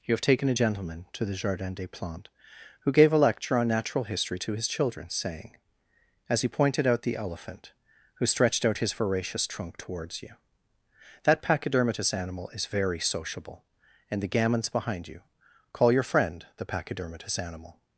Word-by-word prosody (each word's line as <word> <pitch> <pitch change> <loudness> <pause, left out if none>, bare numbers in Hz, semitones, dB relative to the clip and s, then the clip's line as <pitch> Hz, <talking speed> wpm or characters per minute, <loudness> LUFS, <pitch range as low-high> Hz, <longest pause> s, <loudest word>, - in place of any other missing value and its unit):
You 115 - +1
have 115 - 0
taken 135 0 +4
a 130 - +2
gentleman 100 -8 -1
to 115 - -3
the 100 - -4
Jardin 95 -1 -3
des 95 -1 -8
Plantes, 85 -2 -11 0.5
who 140 - 0
gave 155 +2 +9
a 155 - +5
lecture 145 -3 +3
on 120 0 +2
natural 110 0 0
history 90 - -2
to 110 - -3
his 115 +2 0
children, 120 - -2
saying 85 -2 -5 0.7
as - - +2
he - - +3
pointed 140 0 +2
out 120 -2 +3
the 120 - -2
elephant 90 -6 -10 0.4
who - - -1
stretched - - +4
out 110 -2 +3
his 110 -4 0
voracious 95 -4 -1
trunk 85 - -9
towards 85 -2 -9
you: - - -15 0.9
That 155 +1 +5
pachydermatous 125 - +2
animal 90 0 -6
is 105 -1 -4
very 95 -4 0
sociable, - - -3 0.4
and 100 -1 -3
the 100 - -3
gamins 115 +2 +2
behind 105 -7 -4
you - - -15 0.5
call 120 -1 +6
your 130 0 +3
friend - - +1
the - - -8
pachydermatous 85 -3 -5
animal. 85 0 -10
105 Hz, 175 wpm, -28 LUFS, 90-120 Hz, 0.9 s, gave